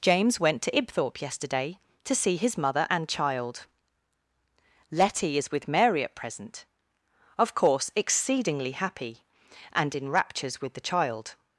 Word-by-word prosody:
James 195 +7 +4
went 155 -2 +2
to - - 0
Ibthorp 285 -4 -1
yesterday 145 +3 -4 0.3
to 270 - +1
see 195 -7 +3
his 230 +5 0
mother 135 +1 +1
and 170 -4 0
child. 130 -7 -2 1.3
Letty 180 -2 +2
is 145 - -2
with 145 -1 -3
Mary 220 +12 +4
at - - -8
present, - - -11 0.7
of 230 - +3
course 135 0 +3
exceedingly 200 - +1
happy, 130 -9 -6 0.5
and 155 -4 +1
in 135 -2 -5
raptures 135 -2 -1
with 135 - -7
the - - -12
child. 145 -12 -2
155 Hz, 140 wpm, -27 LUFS, 135-190 Hz, 1.3 s, James